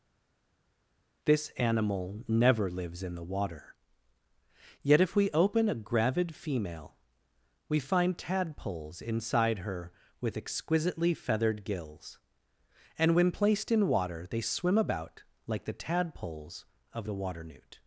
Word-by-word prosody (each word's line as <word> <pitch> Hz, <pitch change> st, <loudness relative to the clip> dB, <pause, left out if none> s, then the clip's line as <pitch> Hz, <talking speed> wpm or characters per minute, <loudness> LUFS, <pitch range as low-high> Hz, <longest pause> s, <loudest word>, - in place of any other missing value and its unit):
This 150 Hz, 0 st, +4 dB
animal 105 Hz, -3 st, 0 dB
never 115 Hz, -3 st, +4 dB
lives 90 Hz, 0 st, -7 dB
in 90 Hz, -2 st, -5 dB
the 85 Hz, -, -8 dB
water. 95 Hz, -2 st, -5 dB, 1.1 s
Yet 145 Hz, +3 st, +7 dB
if 185 Hz, -1 st, +3 dB
we 200 Hz, -1 st, +4 dB
open 205 Hz, +7 st, +3 dB
a -, -, +1 dB
gravid 125 Hz, +10 st, 0 dB
female, 100 Hz, -, -5 dB, 0.7 s
we 155 Hz, -, +3 dB
find 180 Hz, +5 st, +1 dB
tadpoles 100 Hz, -, -4 dB
inside 115 Hz, -1 st, +1 dB
her 90 Hz, -3 st, -7 dB, 0.3 s
with -, -, -3 dB
exquisitely 165 Hz, +1 st, 0 dB
feathered 110 Hz, -4 st, 0 dB
gills; 85 Hz, -7 st, -8 dB, 0.8 s
and 165 Hz, +1 st, +5 dB
when 175 Hz, +1 st, +5 dB
placed 210 Hz, +4 st, +1 dB
in 215 Hz, -3 st, +5 dB
water 90 Hz, -, 0 dB
they 115 Hz, +4 st, -3 dB
swim 180 Hz, -, +1 dB
about 80 Hz, -, -1 dB, 0.2 s
like -, -, -4 dB
the -, -, -4 dB
tadpoles 145 Hz, -, -5 dB, 0.3 s
of 115 Hz, -2 st, -6 dB
the 105 Hz, -, -4 dB
water 95 Hz, -4 st, -5 dB
newt. 80 Hz, -, -17 dB
115 Hz, 130 wpm, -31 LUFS, -, 1.1 s, Yet